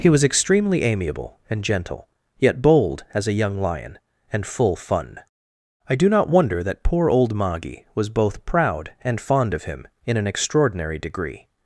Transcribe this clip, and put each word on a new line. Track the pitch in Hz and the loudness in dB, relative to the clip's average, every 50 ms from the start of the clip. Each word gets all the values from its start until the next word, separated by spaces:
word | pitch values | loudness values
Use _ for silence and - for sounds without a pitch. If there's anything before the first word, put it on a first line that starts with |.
He | - 175 | 6 6
was | 151 143 143 | 6 6 4
extremely | 135 - - - - 190 202 208 202 185 160 | 2 2 0 0 2 2 2 2 0 0 0
amiable | - 117 110 98 90 78 73 - 62 57 _ _ _ | 0 0 0 0 -2 -4 -4 -6 -10 -12 _ _ _
and | _ 110 107 101 | _ -6 -6 -2
gentle, | - 107 92 85 - - - - _ _ _ _ _ _ _ | -2 -2 -2 -2 -6 -10 -12 -12 _ _ _ _ _ _ _
yet | 135 123 - 127 | 2 2 2 4
bold | 123 143 160 147 107 80 67 - - _ - | 4 6 6 6 4 2 -4 -6 -12 _ -6
as | 104 101 | -4 -2
a | 110 101 | 0 0
young | 104 110 101 98 98 | 0 0 -2 -2 -2
lion, | 95 87 85 69 57 - - - _ _ _ _ _ _ - | -2 -2 -4 -6 -8 -14 -18 -20 _ _ _ _ _ _ -6
and | 110 95 | -6 -6
full | - - - 123 101 85 | -6 -2 0 0 0 0
fun. | - - - 101 85 67 57 - - - _ _ _ _ _ _ _ _ _ _ _ _ | -2 -2 -2 -2 -2 -2 -8 -16 -20 -20 _ _ _ _ _ _ _ _ _ _ _ _
I | - 127 | -6 0
do | 131 175 202 | 2 2 4
not | 220 208 - | 4 2 2
wonder | - 160 185 170 107 87 87 87 | 4 4 4 4 2 -2 -2 -2
that | 95 - _ | -4 -6 _
poor | _ - 170 170 170 | _ 0 2 2 2
old | - - 127 127 113 110 | 2 4 4 2 2 0
Moggy | 104 101 92 85 82 - 65 62 - _ _ _ | -2 -2 -2 -2 -6 -8 -10 -14 -14 _ _ _
was | 110 107 107 | -4 -4 -2
both | 110 113 107 104 - - _ | 0 0 0 0 -2 -4 _
proud | - - 170 160 117 85 76 78 - - _ | -2 0 2 2 0 -2 -6 -10 -14 -18 _
and | - 123 117 107 | -4 -4 -4 -4
fond | - - 139 139 123 107 85 | 0 0 2 2 2 0 -2
of | 78 - | -4 -6
him | - 73 64 - - _ _ _ | -8 -10 -12 -14 -20 _ _ _
in | - 113 | -2 -2
an | 110 104 | 0 0
extraordinary | 101 98 - - - - 151 147 127 92 90 80 80 80 | -2 -2 -4 -6 -2 0 2 2 2 0 -4 -6 -6 -6
degree. | 76 78 82 - 95 87 71 57 - _ _ _ _ _ | -6 -8 -8 -6 -6 -6 -6 -8 -14 _ _ _ _ _